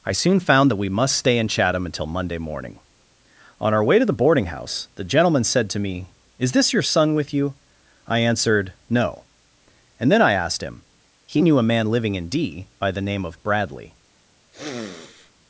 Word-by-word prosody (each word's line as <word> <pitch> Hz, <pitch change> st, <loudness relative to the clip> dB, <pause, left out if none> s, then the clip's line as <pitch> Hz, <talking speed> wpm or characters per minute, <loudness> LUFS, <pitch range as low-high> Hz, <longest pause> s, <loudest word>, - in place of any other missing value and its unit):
I 95 Hz, -, -3 dB
soon 180 Hz, -, +3 dB
found 140 Hz, -6 st, +5 dB
that 100 Hz, -, -3 dB
we 100 Hz, -, -3 dB
must 130 Hz, +8 st, +1 dB
stay 125 Hz, -4 st, +2 dB
in 115 Hz, -1 st, 0 dB
Chatham 90 Hz, -3 st, 0 dB
until 80 Hz, -2 st, -7 dB
Monday 85 Hz, +1 st, -6 dB
morning. 75 Hz, -6 st, -10 dB, 0.8 s
On 110 Hz, +1 st, 0 dB
our 110 Hz, 0 st, +3 dB
way -, -, +5 dB
to -, -, +3 dB
the -, -, 0 dB
boarding -, -, +3 dB
house, -, -, -7 dB
the -, -, -9 dB
gentleman 140 Hz, -, +3 dB
said 115 Hz, -1 st, +1 dB
to 105 Hz, -, -4 dB
me: 95 Hz, -2 st, -7 dB, 0.3 s
'Is 125 Hz, 0 st, -1 dB
this 265 Hz, -2 st, +4 dB
your 215 Hz, -, +3 dB
son 155 Hz, -2 st, +2 dB
with 150 Hz, -1 st, -3 dB
you?' 140 Hz, 0 st, -1 dB, 0.5 s
I 115 Hz, -, 0 dB
answered, 115 Hz, -4 st, +1 dB, 0.2 s
no; 120 Hz, +1 st, -1 dB, 0.7 s
and -, -, +2 dB
then -, -, +6 dB
I -, -, +6 dB
asked -, -, -2 dB
him, -, -, -12 dB, 0.5 s
he 150 Hz, -, -1 dB
knew 155 Hz, -4 st, +5 dB
a 115 Hz, -2 st, +1 dB
man 115 Hz, -2 st, +1 dB
living 110 Hz, -4 st, -1 dB
in 85 Hz, -3 st, -7 dB
D, 90 Hz, +2 st, -5 dB
by 100 Hz, -, -1 dB
the 100 Hz, +1 st, -5 dB
name 100 Hz, -1 st, -4 dB
of 80 Hz, 0 st, -13 dB
Bradley. 100 Hz, -11 st, -4 dB
110 Hz, 195 wpm, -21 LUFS, 95-135 Hz, 0.8 s, then